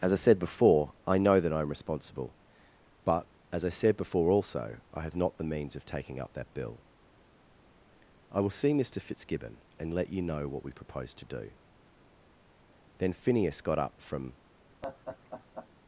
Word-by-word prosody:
"As 90 - +3
I 100 - +6
said - - +8
before, 75 -3 +5
I 95 - +5
know 100 -1 +8
that 85 -3 +1
I 80 - +1
am 75 - -2
responsible; 75 - -6 0.7
but, - - +2 0.2
as 85 0 -3
I 90 - +2
said 105 +5 +4
before 85 -4 +2
also, 100 -1 0
I 75 - -7
have 80 +1 -8
not 90 +1 0
the 80 -1 -4
means 75 -2 -5
of - - -12
taking 65 - -7
up 65 - -9
that - - -11
bill. - - -8 1.5
I 100 - 0
will 100 -1 +1
see 145 +6 +4
Mister 135 -4 +1
Fitzgibbon, - - -7 0.2
and 80 +2 -6
let 90 0 -1
you 95 -2 -3
know 75 -4 -3
what 70 - -8
we - - -10
propose 65 -2 -10
to - - -12
do." - - -10 1.4
Then 90 0 0
Phineas 115 +6 +2
got - - 0
up - - -3
from 65 -1 -8
85 Hz, 170 wpm, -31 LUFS, 75-95 Hz, 1.5 s, said